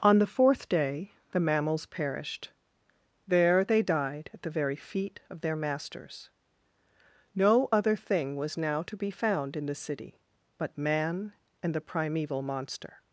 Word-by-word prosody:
On 205 0 +9
the 210 - +6
fourth 260 +4 +4
day 155 +3 0 0.2
the 180 - +1
mammals 155 -1 +1
perished; 145 -5 -5 0.8
there 180 0 +6
they 220 +2 +4
died 150 -4 -1
at - - -17
the - - -5
very 145 -3 -1
feet 195 +7 -6
of 160 - -12
their 160 -1 -1
masters. 150 -2 -6 1.0
No 215 +7 +6
other 215 0 +4
thing 145 -10 -1
was 150 +3 -4
now 155 -2 0
to 210 - -9
be 200 0 -3
found 195 -10 -1
in 145 - -3
the 145 0 -3
city, 145 0 -8 0.4
but - - -5
man 155 +7 -1 0.3
and 170 -3 -1
the 155 - -1
primeval 155 -3 -2
monster. 135 -1 -6
160 Hz, 155 wpm, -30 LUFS, 150-195 Hz, 1.0 s, On